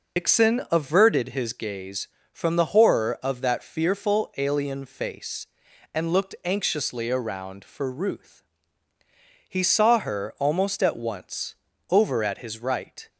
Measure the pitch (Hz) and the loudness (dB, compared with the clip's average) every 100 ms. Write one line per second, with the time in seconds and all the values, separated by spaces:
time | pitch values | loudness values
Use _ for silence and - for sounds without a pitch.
0 | _ 175 - - 220 240 - 170 135 165 | _ -4 0 4 4 2 0 -2 2 6
1 | 220 151 120 120 117 - 110 98 95 98 | 6 4 -2 -4 -4 -4 -6 -6 -8 -10
2 | - _ _ - 170 170 156 208 220 127 | -12 _ _ -4 0 2 4 6 6 4
3 | 110 131 135 123 127 120 - - 160 196 | 0 -2 -4 -2 -2 -2 -4 -2 -2 0
4 | 208 208 208 - 139 147 143 135 135 - | 0 0 -2 -4 -2 0 -2 -6 -10 -6
5 | 110 - - - - _ _ - _ 160 | -6 -6 -12 -12 -14 _ _ -20 _ -4
6 | 165 175 190 - 175 202 - 151 - 120 | 2 0 0 -8 -4 -4 -2 -4 -4 -4
7 | 117 127 110 95 95 95 - - 135 127 | -2 -2 -2 -6 -8 -12 -16 -6 -6 -2
8 | 196 127 - - _ _ _ _ _ _ | -4 -4 -12 -20 _ _ _ _ _ _
9 | _ _ _ _ _ 185 180 - 214 233 | _ _ _ _ _ -4 0 2 4 4
10 | 131 104 104 - 143 170 196 - 175 120 | 0 -4 -4 -2 0 2 0 2 0 2
11 | 117 98 - - - - _ _ _ 190 | -6 -6 -10 -10 -10 -12 _ _ _ 2
12 | 190 123 104 98 117 110 120 120 98 - | 4 0 -2 -4 -10 -6 -2 -4 -4 -18
13 | - | -20